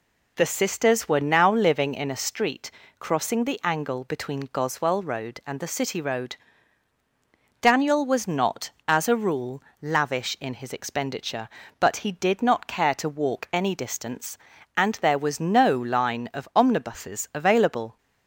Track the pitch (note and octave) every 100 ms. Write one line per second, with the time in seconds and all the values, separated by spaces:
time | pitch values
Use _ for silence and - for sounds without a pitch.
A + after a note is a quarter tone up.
0 | _ _ _ - E3 - G3 - A3+ A3+
1 | - D3 C#3+ E3 F3+ A3+ F#3+ D3 C#3 C3
2 | C#3 C3 - - G3+ - - - - _
3 | - D#3+ - A#3 A#3+ C#4 F3 D#3+ D3 B2+
4 | C3+ D3+ - C#3 C#3 - C3 - E3 F#3+
5 | F3 A2+ A2+ - - C#3 E3+ - B3+ F3
6 | C#3+ B2+ B2+ - _ _ _ _ _ _
7 | _ _ _ _ _ _ A#3+ B3+ C#4+ D4
8 | C4 C4 F#3+ D3 B2 - - _ - D#3
9 | E3 A#3 G#3 C#3 B2 C3+ _ _ D3 D#3
10 | C#3+ C3 - - C#3 B2 C3 - - C#3+
11 | C#3 C3 - A#2 A2 - - _ F3 -
12 | G#3 F3+ F#3 G3 A#3+ A#3+ - - D#3 C3+
13 | D#3 C#3+ C#3+ A#2 - F3 F#3+ F3+ B2 -
14 | - - - - - - - - G3 G#3+
15 | D#3+ C#3+ D3 C#3+ E3 A3+ B3+ C3+ A#2+ B2
16 | B2 A#2 A#2+ C#3 - - B3+ F#3 A#2 -
17 | F#2+ G#2 - D3+ E3+ A3+ F3+ A#2+ A2+ _
18 | _ _